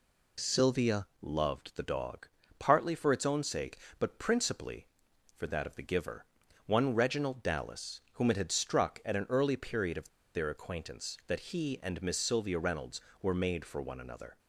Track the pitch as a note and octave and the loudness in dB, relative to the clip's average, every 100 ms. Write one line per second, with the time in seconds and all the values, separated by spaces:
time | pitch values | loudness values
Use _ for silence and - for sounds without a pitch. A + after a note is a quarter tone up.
0 | _ _ _ - - - C3 B2+ A#2+ G#2 | _ _ _ -8 -2 4 4 4 2 0
1 | G2+ _ D2 D2+ D2+ C2+ - - D2+ C2+ | -2 _ -4 0 0 0 -8 -10 -4 -2
2 | B1 - - _ _ - - D#3 E3 D#3+ | -4 -10 -18 _ _ -4 6 6 6 0
3 | D3 B2+ C#3+ D3 D3 D#2+ C2+ - - - | 2 2 2 0 -2 -4 -6 -10 -20 -4
4 | - - - A#3 - - A#1+ A#1+ - _ | -4 -2 0 2 2 -4 -6 -10 -14 _
5 | _ _ _ _ E2 D#2 C#2+ - C#2+ F2+ | _ _ _ _ -4 -2 -2 -8 -2 0
6 | - A1 - _ _ _ - A2 C3+ A2+ | 0 -10 -16 _ _ _ 2 4 4 4
7 | B2+ D3 C#3+ B2+ F#2 D#2 A#1 A1+ - - | 2 2 -2 -2 -2 -2 -4 -10 -12 -14
8 | _ - A#2+ G2+ F2+ - - D3+ E2+ - | _ 2 4 4 2 -2 2 2 2 -2
9 | - G2+ - B2+ C#3 C3 - A#2 F#2 D#2+ | -2 -2 2 2 2 0 -2 -2 0 -2
10 | - _ _ F2 D#2 D2+ - F2 - - | -8 _ _ -2 -2 -4 -6 -8 -8 -10
11 | - - - F2 - F3 D3+ - F#2+ F2 | -10 -10 -4 -4 -2 -4 -2 -4 -4 -2
12 | F2+ - - A#2 G#2 E2+ F2 D#2 B1 - | -2 0 0 0 2 0 0 -2 -6 -12
13 | - - G2 F2+ F#2 E2+ - D2 C2 B1+ | -16 -4 0 2 2 0 -4 -6 -6 -8
14 | B1+ A#1+ A#1 - | -10 -12 -12 -16